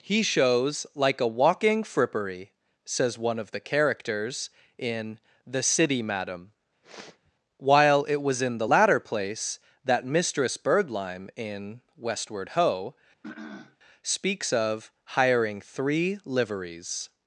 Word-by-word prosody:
"He 215 +2 +1
shows 130 -3 +2
like 135 -2 +2
a - - +3
walking 185 - +3
frippery," 95 - -3 0.3
says 120 -2 -1
one 115 0 -1
of 110 -3 -8
the - - -6
characters 135 -3 -1 0.3
in 110 -3 -5 0.3
"The 130 +2 -3
City 135 0 +4
Madam"; 95 -2 -6 1.0
while 145 +1 +6
it 145 0 0
was 135 -3 -1
in 125 -3 -1
the 110 -1 -2
latter 110 - +6
place 100 +2 -5 0.2
that - - +1
Mistress 170 +6 0
Birdlime 95 - -1
in 105 0 -10 0.2
"Westward 110 -4 -6
Ho" 170 - 0 1.1
speaks 190 +1 -1
of 110 0 -1
"hiring 120 -6 +2
three 155 - -2
liveries." 100 -9 -4
120 Hz, 115 wpm, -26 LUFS, 105-145 Hz, 1.1 s, while